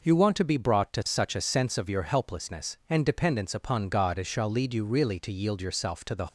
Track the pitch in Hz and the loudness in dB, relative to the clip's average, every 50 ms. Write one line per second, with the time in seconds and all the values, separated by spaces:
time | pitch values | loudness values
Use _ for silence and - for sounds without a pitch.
0 | - 165 165 165 196 208 190 - 190 147 156 131 107 123 110 101 98 _ - - | 4 4 6 6 6 4 4 2 2 2 2 2 4 4 4 4 2 _ -2 -4
1 | 104 - - - 104 - - 98 - - - 135 127 120 - - 95 90 98 98 | -2 -2 0 0 0 0 -2 -4 -4 0 2 2 2 2 0 -4 -4 -2 -2 -2
2 | 85 - 139 135 - - - 85 - - 90 78 - - - _ _ _ 165 160 | -2 0 0 0 0 -2 -8 -10 -8 -10 -10 -10 -10 -10 -12 _ _ _ 0 2
3 | 143 147 135 - 170 175 143 107 98 - - 107 - - 131 113 101 92 - 104 | 2 2 2 2 0 0 2 0 -2 -4 -6 -8 -4 -2 -2 -2 0 2 2 2
4 | 98 90 87 95 92 - - 120 110 107 107 123 131 127 120 113 107 104 117 143 | 2 2 0 -2 -4 -4 -2 -2 -2 0 0 0 -2 0 -2 -2 -2 0 2 2
5 | 151 113 98 85 - - 101 92 101 107 104 92 92 92 - - - 95 87 - | 2 2 0 -4 -6 -6 -4 -2 -2 -2 -2 -2 -4 -4 -4 -4 -4 -4 -6 -6
6 | - - 117 92 92 - | -6 -8 -4 -4 -4 -4